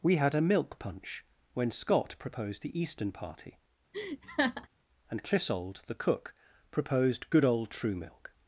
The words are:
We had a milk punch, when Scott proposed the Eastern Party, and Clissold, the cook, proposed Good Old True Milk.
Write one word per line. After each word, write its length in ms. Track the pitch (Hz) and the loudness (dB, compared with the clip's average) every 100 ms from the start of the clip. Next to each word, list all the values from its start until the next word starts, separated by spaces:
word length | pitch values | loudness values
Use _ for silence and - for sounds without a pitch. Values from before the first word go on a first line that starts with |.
We 120 | 170 | 4
had 180 | 170 143 | 4 4
a 80 | 151 | 4
milk 380 | 165 196 - - | 4 4 2 -8
punch, 440 | - 90 - - _ _ _ | -10 -8 -12 -14 _ _ _
when 160 | - 123 | -2 -2
Scott 460 | - - 175 - - | -2 2 2 2 -10
proposed 460 | - - 104 101 | -10 -6 -6 -6
the 140 | - 170 | -6 -4
Eastern 340 | 170 - 101 | -4 -4 -6
Party, 480 | - 87 85 - _ _ _ _ 415 403 302 - - 254 - - _ _ _ _ | -6 -12 -12 -18 _ _ _ _ -10 -8 -10 -6 0 0 -2 -14 _ _ _ _
and 140 | 113 | -8
Clissold, 580 | - 101 - 95 90 98 - | -2 0 0 -2 -4 -12 -12
the 80 | |
cook, 400 | 113 - 123 - _ _ _ _ | -2 0 0 -4 _ _ _ _
proposed 600 | - 143 131 131 120 - | -6 0 2 2 2 4
Good 160 | 156 | 6
Old 260 | 131 117 113 | 6 4 -2
True 240 | - 113 | -2 -2
Milk. 380 | 92 82 - - _ | -2 -6 -14 -20 _